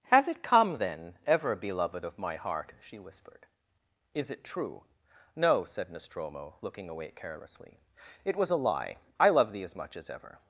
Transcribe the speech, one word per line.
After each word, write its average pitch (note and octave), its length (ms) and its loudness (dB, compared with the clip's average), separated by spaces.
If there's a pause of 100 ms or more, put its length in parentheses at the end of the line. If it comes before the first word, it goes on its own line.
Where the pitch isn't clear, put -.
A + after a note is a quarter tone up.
"Has C#4 220 6
it E4 160 -6
come, G#3+ 360 6
then, F2 480 -4
ever D3 300 2
beloved F2+ 500 -4
of E2+ 140 -10
my F2 180 -6
heart?" D#2+ 440 -8
she - 200 -18
whispered. - 460 -20 (680)
"Is C3+ 180 -6
it - 120 -12
true?" G#2+ 400 -8 (500)
"No," D#3+ 300 4
said F#2 260 -8
Nostromo, D#2 720 -10
looking G2 260 -10
away D#2+ 220 -10
carelessly. - 720 -14 (440)
"It F#3+ 120 0
was F#3+ 140 0
a F3 60 4
lie. D#2 420 0 (200)
I G3 120 8
love B2 220 6
thee G2 120 -8
as - 120 -12
much D#2+ 200 -10
as D#2+ 140 -12
ever." - 300 -14 (100)